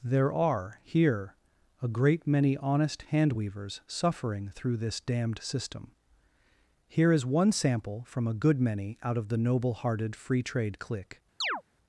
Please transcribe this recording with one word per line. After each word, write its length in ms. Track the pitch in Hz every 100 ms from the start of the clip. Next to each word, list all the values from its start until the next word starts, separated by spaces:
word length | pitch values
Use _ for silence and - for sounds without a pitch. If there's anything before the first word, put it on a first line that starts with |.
There 300 | 123 135 135
are 480 | 151 165 113 92 -
here 500 | - 165 160 107 98 _ _ _ _ _
a 60 | 123
great 360 | 110 139 165
many 320 | - 143 139 139
honest 460 | 139 143 151 - -
hand 240 | 151 151
weavers 500 | 117 104 101 101 - _
suffering 640 | - 175 - 120 101 98
through 220 | - 127 117
this 240 | 113 -
damned 400 | - 120 113 107
system; 500 | - 127 - - - _ _ _ _ _ _ _ _ _ _
here 280 | - 165
is 120 | 160 123
one 280 | 147 202
sample 500 | - 143 120 - 104 123
from 220 | 131 113
a 60 |
good 260 | 107 151 139
many 380 | 120 104 98 113
out 120 | 123 120
of 140 | 104
the 80 | 113
noble 360 | 120 127 127
hearted 400 | 110 123 113 110
Free 300 | - - 127
Trade 360 | 123 127 107 98
Clique. 420 | - 110 - - _ _ - 359 _ _